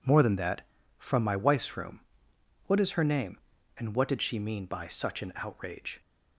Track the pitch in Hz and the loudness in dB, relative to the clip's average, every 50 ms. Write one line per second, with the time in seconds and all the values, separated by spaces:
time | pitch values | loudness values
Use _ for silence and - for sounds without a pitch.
0 | _ 131 143 151 135 110 101 92 87 90 95 - - _ _ _ _ _ _ _ | _ 6 6 8 8 6 4 2 0 -2 -2 -4 -8 _ _ _ _ _ _ _
1 | - - - 123 110 104 101 98 101 139 147 127 - - - 95 87 90 - - | -4 0 0 2 2 2 0 2 4 2 2 2 -2 -8 -8 -10 -10 -10 -12 -16
2 | _ _ _ _ _ _ _ _ _ _ _ _ _ - 196 202 202 185 - 180 | _ _ _ _ _ _ _ _ _ _ _ _ _ 0 2 2 2 0 0 0
3 | 156 147 147 143 113 90 - - _ _ _ _ _ _ _ - 117 110 101 123 | 2 2 2 0 -2 -4 -8 -16 _ _ _ _ _ _ _ -8 -8 -2 0 0
4 | 135 - 143 - - - 123 107 104 110 110 101 95 90 92 90 85 80 - - | 2 2 0 -2 -2 -4 -2 -2 -2 -2 -4 -6 -6 -6 -6 -8 -6 -8 -6 -4
5 | - 104 - - - 92 - - - 107 - - - 90 87 - - - - - | -4 -4 -4 -6 -10 -10 -8 -8 -10 -10 -8 -10 -10 -10 -10 -10 -12 -12 -12 -12
6 | _ _ _ _ _ _ _ | _ _ _ _ _ _ _